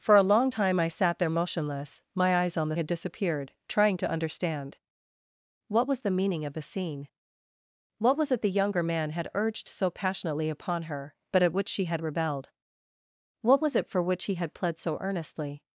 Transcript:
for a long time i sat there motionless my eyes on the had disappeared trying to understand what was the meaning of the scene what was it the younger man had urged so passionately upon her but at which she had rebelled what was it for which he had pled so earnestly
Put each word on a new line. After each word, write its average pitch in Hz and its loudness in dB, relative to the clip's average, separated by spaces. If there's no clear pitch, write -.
for 214 8
a 196 10
long 226 4
time 185 2
i 165 2
sat 175 0
there 165 0
motionless 147 -4
my 180 2
eyes 175 -2
on 156 0
the 156 0
had 165 -2
disappeared 165 -2
trying 208 2
to 170 -2
understand 156 -4
what 233 2
was 269 0
the 190 0
meaning 185 0
of 143 -6
the 156 -6
scene 151 -6
what 254 2
was 302 0
it 247 0
the 208 0
younger 190 0
man 165 -2
had 165 -6
urged 220 -2
so 180 0
passionately 160 -2
upon 165 -4
her 139 -8
but 185 4
at 170 2
which 196 -2
she 190 -2
had 165 -2
rebelled 156 -4
what 262 6
was 302 0
it 214 0
for 185 0
which 180 0
he 190 0
had 160 -4
pled 170 -2
so 156 -2
earnestly 156 -6